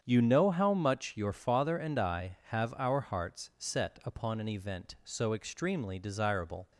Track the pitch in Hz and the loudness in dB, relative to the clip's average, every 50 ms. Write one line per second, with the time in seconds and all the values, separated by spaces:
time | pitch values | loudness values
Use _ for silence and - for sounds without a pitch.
0 | _ 120 123 120 120 117 127 147 185 202 175 170 196 202 202 190 160 135 131 - | _ 6 6 6 8 8 8 6 6 6 4 4 2 4 2 4 2 2 2 0
1 | - - - 110 104 104 98 - - - 120 127 143 156 165 165 156 160 147 127 | -4 -10 -6 -2 -2 -2 -2 -2 0 2 2 2 2 0 -2 -2 -2 -2 0 0
2 | 101 90 87 87 90 92 90 _ _ - - 113 113 117 - - 135 127 135 139 | 0 0 0 -2 -4 -8 -10 _ _ -4 -2 -2 -2 -2 -4 -4 -2 0 0 0
3 | - - - 90 85 87 - - - - _ _ - - - 139 104 92 - - | -2 -2 -4 -4 -4 -4 -8 -12 -16 -16 _ _ -10 -4 -2 -2 -2 -2 -6 -10
4 | - 123 - - - 113 110 110 107 110 107 98 92 101 95 90 - - - - | -12 -12 -8 -6 -4 -4 -4 -4 -4 -4 -4 -4 -6 -6 -8 -8 -10 -14 -20 -20
5 | _ - - - 120 110 110 - - - - - 165 180 196 165 113 95 95 92 | _ -12 -6 -2 0 0 -2 -2 -4 -10 -8 -4 -4 -2 -2 -2 -4 -4 -6 -6
6 | 92 104 95 107 107 104 104 95 85 80 87 90 92 _ _ | -6 -6 -4 -2 0 0 0 0 -4 -6 -8 -12 -12 _ _